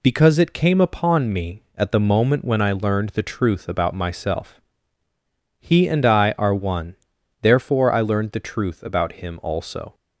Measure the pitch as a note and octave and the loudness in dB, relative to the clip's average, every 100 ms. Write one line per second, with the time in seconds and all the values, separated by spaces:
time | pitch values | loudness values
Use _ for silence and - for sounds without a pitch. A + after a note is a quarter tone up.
0 | C3 - D#3 D#3 E3+ - E3 F#3 F3+ - | 0 4 4 4 0 0 2 2 2 0
1 | E3+ E3+ A#2+ F#2+ E2+ G2+ _ - G#2 G#2+ | 0 0 0 -2 -6 -12 _ -6 0 2
2 | G#2 G#2 B2+ D3 - A2 G2+ G2 G2+ G2 | 2 2 2 -2 -2 0 0 0 -2 -2
3 | G#2 - - - A#2+ G2 - F2 F2 F#2+ | -2 -6 -8 -2 0 0 -4 -2 -2 -2
4 | F2+ F2 G2+ E2+ - _ _ _ _ _ | -6 -4 -4 -6 -8 _ _ _ _ _
5 | _ _ _ _ _ _ - E3+ F3+ D3+ | _ _ _ _ _ _ 0 2 2 2
6 | B2+ G#2+ G#2 - G2+ G2+ G2 F2+ E2+ - | 2 4 2 0 -2 0 -2 -4 -6 -14
7 | _ _ _ _ B2 B2+ - C3+ B2+ A2+ | _ _ _ _ 4 4 2 0 2 2
8 | G#2+ G#2+ G#2+ A2+ - - F#2+ - - F2+ | 0 -2 -2 -8 -8 -4 -4 -6 -6 -4
9 | E2+ - F2 E2+ D#2+ D#2+ - E2+ D#2+ _ | -4 -6 -12 -10 -6 -6 -8 -12 -14 _
10 | _ _ | _ _